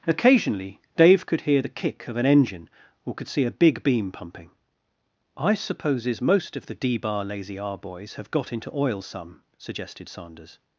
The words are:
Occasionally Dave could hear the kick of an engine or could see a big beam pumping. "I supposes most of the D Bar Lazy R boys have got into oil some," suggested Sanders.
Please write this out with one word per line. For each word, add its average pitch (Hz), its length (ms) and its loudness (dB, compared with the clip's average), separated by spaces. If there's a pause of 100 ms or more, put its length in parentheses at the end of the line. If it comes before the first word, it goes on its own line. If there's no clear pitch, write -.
Occasionally 151 720 2 (160)
Dave 180 300 8
could - 160 -2
hear 143 200 2
the 135 80 -4
kick - 400 -6
of 113 80 -8
an 120 100 0
engine 120 440 4 (360)
or 123 80 -6
could - 140 -10
see 139 160 -2
a 120 80 -2
big 147 320 4
beam 110 280 0
pumping. 85 400 -16 (840)
"I 190 200 2
supposes 127 680 -2
most 180 340 0
of - 120 -10
the 107 80 -8
D 123 220 -2
Bar 104 280 -2
Lazy 98 320 -8
R 101 200 -6
boys 95 360 -12
have 104 160 -12
got 127 240 -4
into 113 200 -8
oil 131 280 -2
some," 85 400 -14 (160)
suggested 92 500 -12
Sanders. 82 520 -16 (200)